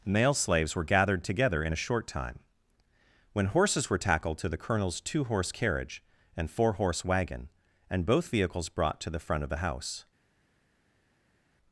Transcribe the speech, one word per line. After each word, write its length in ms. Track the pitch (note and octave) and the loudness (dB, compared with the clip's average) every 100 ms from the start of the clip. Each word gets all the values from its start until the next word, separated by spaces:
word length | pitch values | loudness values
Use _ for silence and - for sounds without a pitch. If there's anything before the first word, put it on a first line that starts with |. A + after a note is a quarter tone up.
male 280 | G#2 G#2 B2+ | 2 4 4
slaves 420 | C#3+ - E2 D#2 | 2 4 4 4
were 80 | F#2 | -2
gathered 400 | D#2 G2 G2 F#2+ | 4 4 6 2
together 400 | - F#2+ B2+ D#2+ | 0 0 2 2
in 100 | D#2 | 0
a 40 | |
short 320 | D#2+ - A#2+ - | -2 -2 -2 -2
time, 320 | D2 B1 - _ _ _ _ _ _ _ _ _ | -8 -8 -12 _ _ _ _ _ _ _ _ _
when 140 | G#2 G2 | -2 2
horses 420 | D#3+ G3+ - - | 4 2 0 0
were 100 | F#2+ | 0
tackled 400 | G2+ D#2+ E2 D#2 | 2 2 0 -4
to 100 | F2+ | -4
the 80 | D#2+ | -6
Colonel's 440 | - A2 F#2+ - | -2 0 0 -4
two 240 | - D#3+ | -4 -4
horse 280 | B2 G#2+ F#2 | 0 -2 -2
carriage 500 | - A2+ C#2 C2 - _ _ _ - | -2 -2 -2 -4 -14 _ _ _ -6
and 140 | D#2+ | -6
four 240 | - A2+ | 0 0
horse 300 | G2 F#2+ E2+ | 2 -2 0
wagon, 460 | F2+ F#2 F2+ A#1+ B1+ _ _ _ _ | 0 0 0 -6 -12 _ _ _ _
and 160 | F#2 F2 | -2 2
both 220 | C#3+ E3+ | 2 2
vehicles 420 | A2+ F2+ F#2 E2 | 0 0 -2 -6
brought 300 | - D#2 - | 0 0 0
to 100 | - | -6
the 100 | D#2+ | -8
front 240 | - D#2 | -2 -2
of 60 | C#2+ | -2
the 80 | D2+ | -2
house. 480 | F2+ C2 - - - _ _ _ _ _ _ _ _ _ _ _ _ _ _ _ _ | -4 -4 -10 -12 -16 _ _ _ _ _ _ _ _ _ _ _ _ _ _ _ _